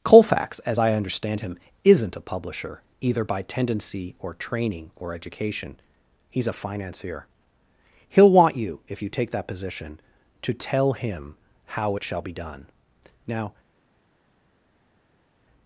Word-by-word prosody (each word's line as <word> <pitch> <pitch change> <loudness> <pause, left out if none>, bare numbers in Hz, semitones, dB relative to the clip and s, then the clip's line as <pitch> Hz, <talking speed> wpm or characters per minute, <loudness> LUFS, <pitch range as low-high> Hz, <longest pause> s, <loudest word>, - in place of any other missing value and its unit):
Colfax, 225 0 +8
as 120 -1 -2
I 115 -1 +4
understand 105 +1 -1
him, 90 -4 -8 0.3
isn't 185 - +7
a - - -10
publisher, - - -8 0.2
either 120 -3 0
by 95 -3 -4
tendency 105 -6 -2
or - - -9
training 110 -10 -5
or 85 -1 -9
education. 100 +5 -7 0.5
He's 125 -2 -1
a - - -1
financier. 100 -3 -7 0.8
He'll 200 +1 +9
want 175 -5 +8
you, 115 -4 -6
if 100 +1 -10
you 100 - -4
take 120 +2 -4
that - - -5
position, 90 -5 -9 0.4
to - - -2
tell 135 0 +1
him 90 - -8 0.3
how 105 -2 -3
it 100 - -5
shall 85 - -5
be 95 - -10
done. 80 -5 -12 0.6
Now 110 -3 -6
105 Hz, 135 wpm, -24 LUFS, 90-120 Hz, 0.8 s, He'll